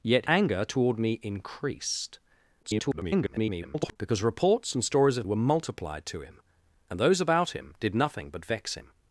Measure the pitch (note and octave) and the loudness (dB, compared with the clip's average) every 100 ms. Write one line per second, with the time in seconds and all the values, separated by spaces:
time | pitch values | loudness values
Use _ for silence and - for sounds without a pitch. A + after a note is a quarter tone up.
0 | A2 B2 C3 F3 G#3 F#2+ A2 C3+ B2 A2+ | 4 2 6 4 6 2 0 2 2 2
1 | A2+ A2+ G#2+ G2+ - - C#3+ - - - | 0 -2 -6 -8 -10 -8 -8 -6 -6 -6
2 | - - _ _ _ _ - A2 - B2+ | -8 -16 _ _ _ _ -4 -2 -2 -4
3 | F2+ G3 - - A2 F#2 - D3+ - - | 0 0 0 0 -2 -2 -6 -4 -4 -4
4 | G#2 G#2+ A2+ - F3+ A3 - C3 - C#3+ | -4 0 0 2 2 2 0 -4 0 4
5 | C#3 B2 A#2 G#2+ B2 D#3+ D#3 - E2 D2+ | 4 2 -2 0 2 0 -2 -8 -10 -8
6 | - E2 C#2 - _ _ _ _ _ F2+ | -10 -12 -12 -20 _ _ _ _ _ 0
7 | C#3 F#3 E3 E3 F3 - C2+ - G#2+ G#2+ | 2 4 2 2 2 -4 -12 -4 -2 0
8 | D3 - C#2+ D#2+ - A2 - - - _ | 0 -2 -10 -12 -6 -4 -4 -10 -14 _
9 | _ | _